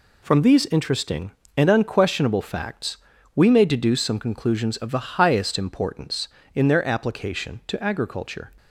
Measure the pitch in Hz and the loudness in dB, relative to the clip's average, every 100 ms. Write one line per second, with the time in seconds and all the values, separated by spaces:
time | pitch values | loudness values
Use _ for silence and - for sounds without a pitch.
0 | _ _ - 147 208 277 - 160 - 135 | _ _ 0 4 6 4 4 -2 0 -4
1 | - 76 95 _ _ - 151 220 214 - | -4 -6 -8 _ _ 2 4 4 2 2
2 | 190 - 135 101 - 82 - - - - | 0 2 0 0 -4 -10 -10 -10 -12 -14
3 | _ _ _ - 202 240 190 131 113 123 | _ _ _ 2 6 6 4 2 2 0
4 | - 110 120 107 120 113 113 110 113 127 | -2 -4 -4 -2 -2 0 -2 -4 -6 -6
5 | - - 180 113 98 - 95 - 95 - | -6 2 4 4 -2 -6 -8 -4 -6 -6
6 | - - - _ _ - 139 160 - 113 | -12 -10 -12 _ _ 0 2 2 0 -2
7 | 123 - 98 98 - 117 - - 202 190 | -4 -6 -8 -8 -10 -14 -10 -6 -4 -4
8 | 113 95 - - - _ _ | -6 -6 -10 -14 -16 _ _